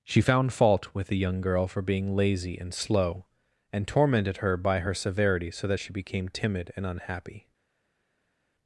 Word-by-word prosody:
She 115 - +4
found 130 +1 +4
fault 100 -2 +4
with 100 -1 -5
the 100 - -1
young 95 -1 -1
girl 95 0 +1
for 100 +2 -5
being 95 0 -1
lazy 95 -3 0
and 90 0 -10
slow, 95 -4 0 0.5
and 100 -1 -3
tormented 110 -7 +3
her 95 -3 +1
by 95 +1 +1
her 95 +2 -2
severity 95 -3 0
so 100 - -6
that 100 -2 0
she - - -9
became 95 -1 -5
timid 95 -4 -3
and 95 0 -6
unhappy. 90 -1 -9
95 Hz, 175 wpm, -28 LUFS, 90-100 Hz, 0.5 s, She